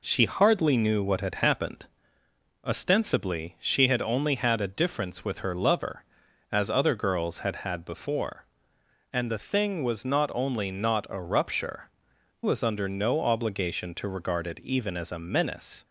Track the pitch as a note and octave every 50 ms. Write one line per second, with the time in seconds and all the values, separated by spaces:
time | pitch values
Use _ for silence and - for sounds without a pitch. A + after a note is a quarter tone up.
0 | - - - - A#2 - - - G3 A3 A3 F3+ D#3+ D3+ C3+ A#2 A2 G#2+ G#2+ G#2
1 | G2 G2 G2 F2+ G2 F#2 - - - D3 C3+ - E2 - - - - - _ _
2 | _ _ _ _ _ _ _ _ _ _ _ _ _ B2 A2+ - - - F#3 A3
3 | G#3+ - - A2 - F#2+ F2 D#2+ D#2+ F2 - _ - - - - C3+ B2 B2+ A2+
4 | - G#2+ A#2 C3+ D3 D3+ C#3+ - - A#2+ A#2 G#2+ G#2 F#2+ F#2+ - E3 F3+ - -
5 | G2 F2+ F2 - - G#2 F#2 - - F#2+ F2+ F2+ G2 C3 F3 D#3 - - - -
6 | _ _ _ _ _ _ _ _ _ _ - G#2 G#2 G#2+ F#2+ C3 C#3+ D#3 B2 G#2
7 | - G2 F#2 F2 E2+ E2+ E2 - - G2+ F#2 - - F#2+ F2+ F2 E2+ - E2 -
8 | - C#3+ D3 C#3 G2 - - - - _ _ _ _ _ _ _ _ _ _ _
9 | _ _ - B2 A#2+ A#2 A2+ G#2 - - - G#3 G#3 G#3 G3 F3 C3+ A#2+ A#2 G#2+
10 | - C3 C#3 D3 D3+ - - A#2+ C3 C#3 B2+ A2 G2+ G2 F#2+ F#2+ G#2+ A2+ A2+ G#2+
11 | - - - F#2+ F2+ E2+ G2 B2+ E3 - - - - - - - - _ _ _
12 | _ _ _ _ _ _ _ _ - G#3+ C#3+ - - A2+ G#2+ G2+ G2+ F#2+ F#2+ G2
13 | G2+ A#2 C3+ D#3+ D3 B2 A#2 A2+ A#2 A2 G2 - F2+ F2 E2+ - - F2+ E2+ -
14 | - G2+ F#2 F#2 E2+ - F2 F2 E2+ E2+ E2 - - - C3 C3 G#2+ G2+ F2 F2
15 | E2+ - F2+ E2 E2 F2 G#2+ D#3+ F3 A#2 - - - - - - - _